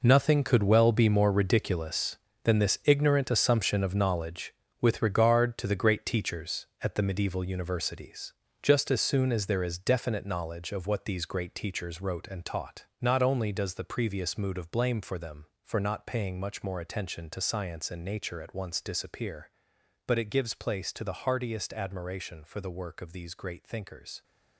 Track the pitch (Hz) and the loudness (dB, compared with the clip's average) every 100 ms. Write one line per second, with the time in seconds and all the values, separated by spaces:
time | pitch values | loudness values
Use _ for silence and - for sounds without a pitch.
0 | 120 139 - 147 135 117 101 110 117 113 | 8 6 6 2 4 4 8 8 8 6
1 | 110 104 104 98 95 113 - 87 80 - | 6 6 4 4 4 2 2 -2 -2 -4
2 | - - _ _ - 107 101 - - 143 | -6 -8 _ _ 2 4 2 2 4 4
3 | 147 143 131 120 - 117 - 101 95 98 | 4 2 2 0 2 2 2 0 2 2
4 | 98 87 82 87 - _ _ _ 117 - | 2 2 -2 -8 -14 _ _ _ 2 4
5 | 110 98 113 117 120 - 101 98 113 107 | 0 4 6 6 2 -2 -2 2 4 2
6 | - 117 - 85 80 - - _ 104 - | 0 -2 -2 -6 -8 -12 -12 _ -2 0
7 | 98 95 101 92 92 92 87 90 - - | 0 2 0 0 -2 -4 -2 -2 -4 -8
8 | 76 - - _ _ _ - 143 - 127 | -14 -14 -16 _ _ _ 4 4 4 -2
9 | - 135 131 113 98 95 87 85 - 123 | 2 2 2 0 0 0 0 -2 0 2
10 | - 107 101 90 82 85 92 101 90 104 | 2 -4 -2 -4 -4 -8 -6 -6 -2 -2
11 | - 92 - 92 90 - 101 - 87 82 | -2 -4 -4 -4 -6 -6 -6 -6 -8 -6
12 | 95 87 - 92 - 98 69 - - _ | -4 -4 -6 -10 -6 -6 -6 -14 -20 _
13 | 120 131 127 135 107 101 98 - 90 - | 0 2 2 2 0 0 -2 -4 -6 -2
14 | 113 98 87 - 98 92 82 113 123 117 | -2 -2 -4 -2 -4 -4 -4 -2 0 -2
15 | - 90 80 76 73 _ - 104 101 107 | -4 -8 -8 -12 -18 _ -4 -2 -2 -4
16 | - 117 98 92 98 - 101 90 82 - | -4 -4 -4 -4 -6 -4 -4 -4 -4 -6
17 | 92 - 85 - - 110 92 82 - 87 | -6 -8 -8 -6 -4 -4 -4 -6 -8 -8
18 | 87 104 - 85 80 95 90 - - 92 | -6 -6 -6 -10 -8 -8 -6 -6 -6 -6
19 | 92 - 110 78 - _ _ _ _ _ | -8 -8 -8 -8 -14 _ _ _ _ _
20 | - 117 107 135 120 - - 101 95 - | -2 0 2 -2 -2 -6 -4 -4 -6 -2
21 | 101 95 - 127 120 110 - 110 98 92 | -2 0 -2 -2 -2 -4 -6 -4 -4 -4
22 | 90 95 - 82 76 104 92 87 87 - | -6 -6 -8 -14 -10 -8 -6 -6 -8 -8
23 | 82 90 85 - 92 87 _ 113 98 78 | -10 -10 -10 -8 -8 -10 _ -8 -8 -14
24 | - - _ _ _ | -14 -16 _ _ _